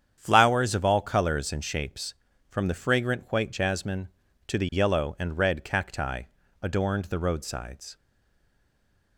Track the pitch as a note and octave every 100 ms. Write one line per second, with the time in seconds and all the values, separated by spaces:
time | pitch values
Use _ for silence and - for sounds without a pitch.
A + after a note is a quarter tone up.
0 | _ _ - G#2+ A#2 B2 B2 G2+ G2 G2+
1 | - G#2+ E2+ D2+ C#2 D2+ - D#2+ C#2 -
2 | - - _ _ _ - F#2+ E2+ - B2+
3 | A#2+ B2 - A2+ A2 - F#2+ F#2+ G2+ F#2+
4 | F#2 _ _ _ - G#2+ F#2 F#2 G2+ F2
5 | C#2+ - F2 D#2 F#2+ D#2+ - G2 - -
6 | C#2 B1+ B1+ _ _ _ G2+ G2 G2 G2+
7 | F2 F2+ F2 D#2+ - B1 A#1+ B1+ - -
8 | _ _ _ _ _ _ _ _ _ _
9 | _